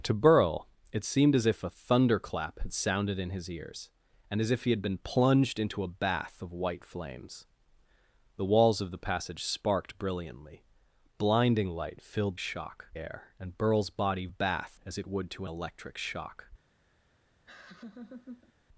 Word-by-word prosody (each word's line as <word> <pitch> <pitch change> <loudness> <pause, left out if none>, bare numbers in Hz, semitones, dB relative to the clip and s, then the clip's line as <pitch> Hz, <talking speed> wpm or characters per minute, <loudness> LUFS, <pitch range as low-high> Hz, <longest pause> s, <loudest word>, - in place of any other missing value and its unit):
To 120 - +1
Burl 105 - +6 0.2
it 110 -2 -4
seemed 145 +4 +5
as 120 -3 +3
if 110 -3 +2
a 90 - -3
thunderclap 125 +3 +1
had - - -10
sounded 100 0 0
in 95 -2 -4
his 95 -2 -7
ears, 85 -3 -10 0.4
and 105 +2 -1
as 110 +2 0
if 125 0 0
he 120 - +4
had 110 -4 +1
been 95 -2 -2
plunged 135 +4 +4
into 105 -2 -2
a - - -4
bath 95 0 -3
of 95 -2 -10
white 90 0 -4
flames. - - -12 0.9
The 95 - -3
walls 110 +1 +6
of 95 -3 -5
the 95 - -9
passage 90 -3 -4
sparked - - -1
brilliantly, 85 -7 -7 0.5
blinding 110 -1 +4
light 85 -1 -7
filled 100 -4 -3
shock - - -7
air, - - -11
and 90 -1 -11
Burl's 110 -3 +2
body 95 -1 -2
bath 90 +1 -3
as - - -9
it - - -6
would 95 -3 -5
to 95 - -8
electric 85 -1 -10
shock. - - -7
100 Hz, 155 wpm, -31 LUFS, 90-110 Hz, 0.9 s, Burl